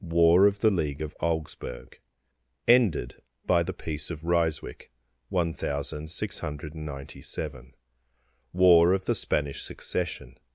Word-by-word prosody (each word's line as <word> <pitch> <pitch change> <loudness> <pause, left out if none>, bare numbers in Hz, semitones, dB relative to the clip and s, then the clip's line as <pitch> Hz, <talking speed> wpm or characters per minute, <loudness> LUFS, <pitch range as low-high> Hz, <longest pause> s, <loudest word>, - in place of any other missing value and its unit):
War 85 +2 +5
of 100 0 -1
the 110 - +5
League 75 -5 -1
of 75 0 -5
Augsburg. 80 -6 -4 0.7
Ended 105 - +3 0.2
by 85 -1 +3
the - - -4
Peace 75 +1 -4
of 80 -2 -7
Ryswick, 80 -7 -1 0.4
one 85 -4 0
thousand 75 +2 -3
six 80 - -3
hundred 75 +1 -6
ninety 75 -3 -8
seven. 65 +1 -6 0.8
War 90 -1 +6
of 95 0 0
the - - +1
Spanish 70 -2 -1
Succession. 90 -3 -4
80 Hz, 130 wpm, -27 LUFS, 75-90 Hz, 0.8 s, War